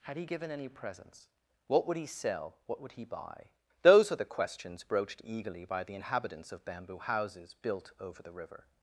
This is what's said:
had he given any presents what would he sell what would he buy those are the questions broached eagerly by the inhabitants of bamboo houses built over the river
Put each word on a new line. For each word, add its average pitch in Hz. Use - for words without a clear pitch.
had 139
he 175
given 165
any 143
presents -
what -
would 170
he 160
sell 87
what -
would 135
he 120
buy 80
those 202
are -
the 98
questions -
broached 101
eagerly 104
by 92
the 98
inhabitants 98
of 87
bamboo 90
houses 98
built 98
over 92
the 85
river 87